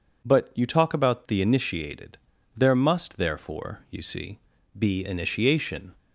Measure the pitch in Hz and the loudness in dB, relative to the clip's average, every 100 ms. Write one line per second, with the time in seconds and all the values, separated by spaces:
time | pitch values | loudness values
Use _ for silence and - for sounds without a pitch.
0 | _ _ 117 131 - - 120 160 160 151 | _ _ 4 4 4 -4 0 2 2 2
1 | 135 120 - 104 95 131 - 85 73 - | 0 0 -2 0 4 2 0 -6 -8 -12
2 | - - _ _ _ 113 131 127 143 175 | -16 -20 _ _ _ 2 4 4 2 0
3 | - - 85 76 - 78 - - _ 87 | -4 -2 -2 -2 -8 -10 -10 -12 _ -10
4 | - - - 101 _ _ _ 101 107 95 | -8 -8 -10 -14 _ _ _ -2 0 0
5 | 92 90 85 - 120 156 - 73 90 - | -4 -6 -4 0 2 2 -2 -10 -12 -20
6 | _ | _